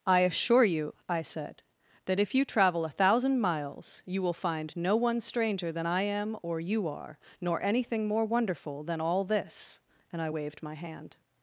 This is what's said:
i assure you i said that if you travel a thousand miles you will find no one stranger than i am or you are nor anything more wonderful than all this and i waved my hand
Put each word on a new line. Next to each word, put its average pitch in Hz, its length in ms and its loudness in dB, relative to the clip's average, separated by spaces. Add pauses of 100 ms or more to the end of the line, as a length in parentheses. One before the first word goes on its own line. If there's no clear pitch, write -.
i 185 140 6
assure 233 440 6
you 160 300 0 (120)
i 170 140 0
said - 400 -10 (440)
that 185 140 0
if 202 140 0
you 262 100 4
travel 180 420 2
a 156 40 -6
thousand 240 500 4
miles 160 640 -2
you 185 160 -2
will 175 120 0
find 160 420 -4
no 175 200 2
one 233 260 2
stranger 208 500 -2
than 165 140 -2
i 175 160 0
am 208 400 -2
or 165 180 -2
you 185 280 -2
are 147 320 -8 (200)
nor 175 220 0
anything 220 460 0
more 214 180 0
wonderful 190 580 -2
than 160 160 -4
all 170 240 0
this - 560 -4 (320)
and 165 100 -4
i 160 80 -2
waved 151 360 -6
my 156 120 -8
hand 160 420 -10 (260)